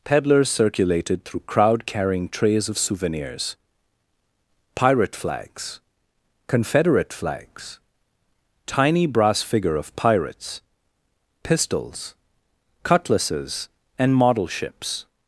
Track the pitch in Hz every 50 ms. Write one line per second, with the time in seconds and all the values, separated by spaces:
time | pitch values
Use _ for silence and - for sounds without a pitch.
0 | _ - 143 147 139 143 143 143 139 - - - 110 107 - - 95 90 87 85
1 | 85 - 92 87 _ - - 90 _ - - 113 104 110 117 117 - - - 107
2 | 95 98 95 90 90 90 - - 117 107 107 107 101 - 104 - - - 104 92
3 | 92 85 80 78 71 65 62 - - - - _ _ _ _ _ _ _ _ _
4 | _ _ _ _ _ _ _ _ _ _ _ _ _ _ _ - 127 131 139 123
5 | 98 - - - - 87 71 58 - - _ - - - - - _ _ _ _
6 | _ _ _ _ _ _ _ _ _ - - 120 110 - - 143 165 180 143 98
7 | 80 _ - - 85 80 71 - - _ _ - - - - _ _ _ _ _
8 | _ _ _ _ _ _ _ _ _ _ _ _ _ - - 135 135 147 165 175
9 | 175 156 117 113 107 107 104 - - - - 110 95 85 78 76 73 - _ -
10 | - 117 110 95 78 65 - _ - - - - _ _ _ _ _ _ _ _
11 | _ _ _ _ _ _ _ _ _ - 165 160 - - 98 76 58 60 - -
12 | - - - _ _ _ _ _ _ _ _ _ _ _ _ _ _ - 175 175
13 | - - 117 92 - - 82 73 69 65 - - - _ _ _ _ _ _ -
14 | 127 131 135 127 127 123 123 110 90 82 - - - - _ _ - - - -
15 | - _ _ _ _